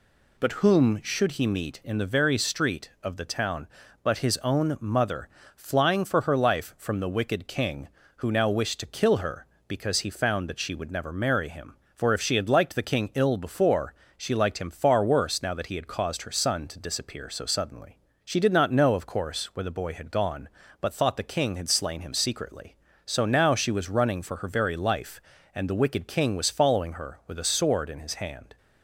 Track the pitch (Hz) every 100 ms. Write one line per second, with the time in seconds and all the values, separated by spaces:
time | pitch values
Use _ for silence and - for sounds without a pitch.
0 | _ _ _ _ 127 - 208 180 123 107
1 | - - 196 139 117 95 80 - - 107
2 | 95 135 151 127 - - 147 80 - _
3 | 98 87 85 - 104 80 71 - - _
4 | - 110 127 - 127 143 156 143 107 123
5 | 113 76 - - - _ - 135 147 190
6 | 180 175 - 135 123 90 - _ - 101
7 | 95 101 113 104 - - 113 71 69 _
8 | _ _ 120 110 110 107 110 - - -
9 | 220 143 87 - - _ _ 98 107 92
10 | 104 - 120 101 87 87 - 82 85 92
11 | 80 90 127 120 76 80 55 - _ -
12 | 120 107 - 113 101 143 170 - - 127
13 | 104 135 135 113 87 - 190 95 69 _
14 | _ _ - 120 104 - 87 - 143 120
15 | 104 143 80 - 92 85 85 90 - -
16 | 90 85 - - 139 90 73 92 90 -
17 | - 71 - - 64 - 80 60 - _
18 | _ _ - 180 208 180 139 127 143 98
19 | - 107 80 - - - 92 85 87 80
20 | 80 107 95 73 71 _ - - 107 -
21 | 135 - - - 127 90 87 - 87 85
22 | 85 - 123 117 - - - _ _ _
23 | - - 107 135 165 123 - 101 90 110
24 | 120 92 85 90 95 110 101 82 101 80
25 | - - _ - _ 101 92 95 139 95
26 | 80 - 139 92 - - 143 113 85 85
27 | 73 76 - 82 82 - 165 104 76 76
28 | 78 - 90 65 - - _ _